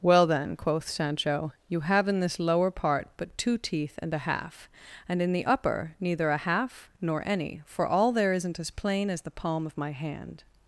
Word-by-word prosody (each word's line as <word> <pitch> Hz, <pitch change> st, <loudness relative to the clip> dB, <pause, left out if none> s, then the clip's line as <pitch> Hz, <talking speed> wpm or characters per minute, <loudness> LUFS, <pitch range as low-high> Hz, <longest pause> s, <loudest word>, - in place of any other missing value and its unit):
"Well, 175 Hz, 0 st, +9 dB
then," 150 Hz, -3 st, 0 dB
quoth 155 Hz, -1 st, -1 dB
Sancho, 150 Hz, -1 st, -1 dB
"you 170 Hz, -1 st, -2 dB
have 195 Hz, +5 st, +4 dB
in 195 Hz, -2 st, +2 dB
this 175 Hz, -1 st, -1 dB
lower 170 Hz, +2 st, +3 dB
part 150 Hz, -6 st, 0 dB
but -, -, -9 dB
two 240 Hz, -1 st, +1 dB
teeth 150 Hz, -8 st, -3 dB
and 165 Hz, -, -6 dB
a -, -, 0 dB
half; 145 Hz, -, -4 dB, 0.4 s
and 180 Hz, 0 st, 0 dB
in 175 Hz, +1 st, +2 dB
the 180 Hz, -1 st, 0 dB
upper 235 Hz, -11 st, +1 dB
neither 170 Hz, -4 st, 0 dB
a 150 Hz, -, +3 dB
half, 180 Hz, -, -1 dB
nor 160 Hz, -2 st, -2 dB
any; 170 Hz, -5 st, -2 dB
for -, -, -1 dB
all 215 Hz, +8 st, +4 dB
there 205 Hz, -5 st, +4 dB
isn't 180 Hz, -2 st, -2 dB
as 160 Hz, -, -4 dB
plain 200 Hz, 0 st, -1 dB
as 175 Hz, -5 st, -3 dB
the 160 Hz, -, -10 dB
palm 160 Hz, 0 st, -3 dB
of 155 Hz, -, -13 dB
my 145 Hz, 0 st, -3 dB
hand." 150 Hz, +1 st, -9 dB
170 Hz, 210 wpm, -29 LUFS, 155-185 Hz, 0.4 s, Well